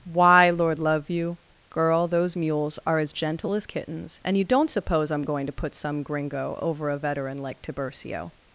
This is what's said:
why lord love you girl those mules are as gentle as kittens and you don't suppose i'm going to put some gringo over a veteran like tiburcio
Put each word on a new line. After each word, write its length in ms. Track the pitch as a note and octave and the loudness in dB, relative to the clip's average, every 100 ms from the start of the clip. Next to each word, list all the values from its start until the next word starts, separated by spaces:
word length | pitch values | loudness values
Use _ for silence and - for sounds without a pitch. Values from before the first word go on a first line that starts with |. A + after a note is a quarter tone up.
why 440 | F3+ E3+ F3 F3+ F3 | -2 6 8 10 8
lord 300 | F3 E3 D#3+ | 4 0 2
love 300 | D#3 D#3 D3 | 0 0 0
you 280 | E3+ E3+ F3 _ _ _ | -2 -2 -6 _ _ _
girl 380 | - E3 E3 E3+ | 0 2 4 2
those 300 | E3+ F3+ E3+ | 2 0 0
mules 440 | D#3 D3+ D3+ - - | 0 0 -2 -4 0
are 120 | D#3+ | 0
as 120 | D#3 | 0
gentle 420 | - D#3 D#3+ - | -2 -4 -2 -2
as 120 | G#3 | -4
kittens 560 | - - - E3 E3 - | -4 -8 -8 -10 -10 -8
and 140 | - G3 | 0 0
you 60 | |
don't 260 | F#3 B3+ D#4 | 4 2 2
suppose 420 | G#3 - E3 D3+ | 0 0 0 2
i'm 140 | D3 | -2
going 220 | C#3+ D3 C#3 | -2 -4 -4
to 60 | |
put 220 | - D3+ | -6 -8
some 300 | - D3+ D3 | -6 -6 -6
gringo 540 | C#3+ D3 C#3+ C#3 C3+ - | -4 -6 -4 -6 -6 -4
over 280 | E3 D3+ D3+ | -4 -2 -4
a 80 | C#3+ | -2
veteran 400 | D3 C#3+ C3+ C#3 | -4 -4 -6 -6
like 240 | C3+ - | -8 -10
tiburcio 720 | - C#3+ C3 - A#2 F#2+ F2 - _ | -10 -6 -8 -8 -8 -8 -10 -16 _